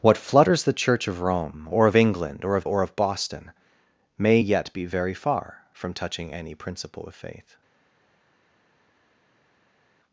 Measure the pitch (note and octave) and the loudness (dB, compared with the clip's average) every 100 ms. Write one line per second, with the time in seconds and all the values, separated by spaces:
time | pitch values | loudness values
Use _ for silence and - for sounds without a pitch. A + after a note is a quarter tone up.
0 | A2+ G#2+ - C3+ E3 E3+ - C3+ - A#2+ | 6 4 4 4 6 2 0 0 0 0
1 | - F2+ F2+ F2+ D#2 D2+ D#2 G2 A2 G#2 | -2 -4 -2 -2 -4 -10 -4 4 6 6
2 | A2+ F2 D#2+ C#2+ F#2 G2 - G2+ F#2 - | 4 0 -6 -6 -4 -2 0 -2 -2 -2
3 | G2+ G2 - D#2 D#2+ _ _ _ _ _ | -2 -2 -8 -10 -16 _ _ _ _ _
4 | _ - G#2 A2+ G2+ F#2+ - F#2+ F2+ F#2 | _ 0 4 4 4 0 -2 -10 -6 -4
5 | F#2 F#2+ D3 B2 - - _ _ F#2 F2+ | -4 -4 -4 -4 -6 -20 _ _ -10 -8
6 | F2+ - E2 E2 D#2+ D#2 - F2+ - E2 | -8 -8 -12 -12 -14 -12 -12 -12 -14 -14
7 | E2+ - - - _ _ _ _ _ _ | -16 -14 -16 -18 _ _ _ _ _ _
8 | _ _ _ _ _ _ _ _ _ _ | _ _ _ _ _ _ _ _ _ _
9 | _ _ _ _ _ _ _ _ _ _ | _ _ _ _ _ _ _ _ _ _
10 | _ | _